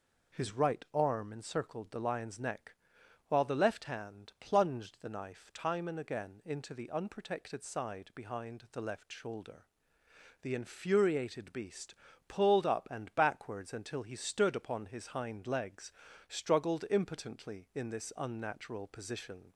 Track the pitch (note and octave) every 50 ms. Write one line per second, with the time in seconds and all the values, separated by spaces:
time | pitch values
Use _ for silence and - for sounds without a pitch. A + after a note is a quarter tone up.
0 | _ _ _ _ _ _ - - C3 G#2+ G2+ A#2+ D3 D3 A#2+ - - _ - D3
1 | D3+ C#3+ A#2+ A2 G#2 G#2 G#2+ A2+ G#2+ - - D#3+ C3 - - A#2+ G#2+ G2+ - A#2
2 | A2+ A#2+ A#2+ A#2 A2+ A2+ G2+ G#2+ B2+ B2 G#2+ - _ - - _ _ _ _ _
3 | - - - _ _ _ D3+ C#3+ C#3 B2+ C#3 C3+ F#3 A3+ - - - D3 C3+ G#2+
4 | G#2 G2+ G2+ G2+ G2+ - _ _ - - G#3 G3+ G3 E3 C3+ A#2+ G#2+ - - _
5 | - A#2 G#2+ G2+ G2 F#2+ F#2+ - - - _ - - D#3+ E3+ F3 F3 E3+ E3 D#3+
6 | D3+ - C#3+ A2 G2 F#2+ F#2+ G#2 _ E3+ D3 C#3+ C#3 - C#3+ B2 A#2+ - - D#3+
7 | F#3 G3+ - - - - F#3 - _ - - C3+ - - - D#3 B2+ A2 G2+ F#2+
8 | F#2+ - _ - A2+ A2 B2 A#2 A#2 A#2 A#2 A#2 - - - B2+ A2+ A2 G2+ -
9 | - _ - - - A#2+ A2+ G#2+ F#2+ - - D#2 _ _ _ _ _ _ _ _
10 | _ _ - - - - - _ - C3+ B2+ A#2+ A#2+ - - - - F3+ G3 G#3
11 | G3+ F3+ D#3 C#3 B2+ A2+ - B2+ G#2 - - C3 G#2+ F2+ - - - - - _
12 | - - - _ _ _ - - G3+ G3+ G3+ G3 F3 E3 B2 - - - C3 A2
13 | G#2+ - _ - D#3 D3+ B2+ - - - G#2+ G2 F#2+ - - A2+ G#2 - - C3+
14 | A2 G#2+ B2+ A2 - - - - G#3 F#3 C#3+ A#2+ - - B2 A2 G#2+ G2+ B2 A#2+
15 | - - - C#3 B2 A#2 A2 G#2 F#2+ A#2+ C3 C3 A2 F#2+ - - - - _ -
16 | - - - - - _ - - - - D#3+ D#3 C#3+ E3+ E3 D#3 - - G3 G3+
17 | F3+ - D#3+ - - B2 A2+ - - B2 G#2 F#2+ F2+ _ _ C#3+ B2 A2+ A2 A2
18 | - - - - C#3+ B2 A#2 A2 A2+ G#2+ G2+ - - - A#2+ G#2 G2+ - - A#2
19 | G2 F#2+ B2 - - - G2 F2+ F#2 F2+ _